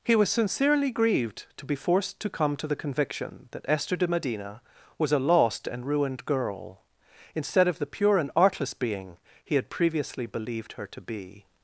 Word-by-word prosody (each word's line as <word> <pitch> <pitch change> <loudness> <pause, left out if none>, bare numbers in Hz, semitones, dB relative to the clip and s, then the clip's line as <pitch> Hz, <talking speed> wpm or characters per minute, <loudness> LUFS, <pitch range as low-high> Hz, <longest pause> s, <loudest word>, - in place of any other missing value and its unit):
He 235 - +5
was 210 -3 +5
sincerely 275 +6 +3
grieved 225 - +1
to 145 - -11
be 145 - -1
forced 185 +7 0
to 210 - -2
come 150 -5 0
to 155 - -5
the 150 - 0
conviction 145 -1 -4
that - - -10
Esther 155 +4 +1
de 180 0 +1
Medina 115 -11 -3 0.4
was 155 -3 0
a 145 - +5
lost 140 -5 +3
and 120 +1 -6
ruined 140 -4 -1
girl, 105 -9 -3 0.5
instead 180 +4 +3
of 180 - 0
the 145 - -2
pure 205 +7 +3
and 150 -6 -1
artless 175 -5 +4
being 95 -7 -4 0.3
he 150 - 0
had 135 - 0
previously 155 -7 -1
believed 115 +1 -6
her 105 - -8
to - - -13
be. 100 -2 -9
145 Hz, 185 wpm, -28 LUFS, 120-180 Hz, 0.5 s, He